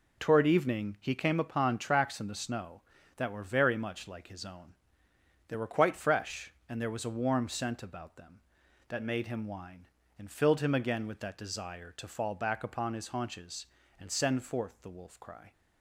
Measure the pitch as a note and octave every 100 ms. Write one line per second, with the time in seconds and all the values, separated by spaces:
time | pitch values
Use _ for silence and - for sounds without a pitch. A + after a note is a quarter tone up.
0 | _ _ - D#3 D3+ F3 C3+ A2+ G#2 G2+
1 | - B2+ D#3+ E3 D3+ D3 C3 A#2 - C#3
2 | C3+ - G#2 G#2 - A#2 F2+ E2+ _ _
3 | _ - A#2+ G#2 F#2 C3 C#3 A2+ A2 F2+
4 | - F2 - F#2 G2 F2+ E2 - _ _
5 | _ _ _ _ _ A2+ A2 - B2+ -
6 | - C3+ - - - _ - A#2 A#2 A2
7 | A#2 A2+ B2+ B2+ A#2 - B2 A#2+ G2 F2
8 | D#2+ - E2 F#2 _ _ _ _ _ A#2
9 | A2+ A#2 A2+ A2+ G#2+ G2 F2+ F#2 F2+ _
10 | _ - G2+ - D3+ D3+ D3 C3+ A#2+ A2+
11 | G#2+ G#2+ G2+ - G2+ G2 F2+ F2 F2 -
12 | - - G#2+ F#2+ A2 A2 G#2 - A#2 A2
13 | G#2+ B2 A#2+ - F2 - - _ _ -
14 | G2+ - C3+ C3 B2 B2+ G#2 - G2 F2+
15 | F2+ - - A#1+ G2 _ _ _